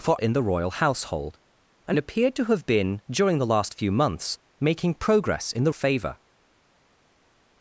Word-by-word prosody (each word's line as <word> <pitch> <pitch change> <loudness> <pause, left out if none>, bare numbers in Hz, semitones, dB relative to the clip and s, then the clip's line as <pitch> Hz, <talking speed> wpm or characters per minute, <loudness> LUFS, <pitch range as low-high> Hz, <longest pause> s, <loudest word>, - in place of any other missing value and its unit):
For 165 - +2
In 115 +1 -1
the 140 - +2
royal 90 -5 -1
household, - - -1 0.5
and - - +2
appeared 235 - 0
to 265 - 0
have 220 - 0
been, 100 -3 +1
during 175 +2 +2
the 125 -3 -1
last 105 -3 +1
few 105 -3 -2
months, 95 - 0 0.2
making 165 +2 0
progress 215 -1 +2
in 120 +3 -1
the 160 - +3
favour. 135 -3 -1
140 Hz, 160 wpm, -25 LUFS, 110-175 Hz, 0.5 s, the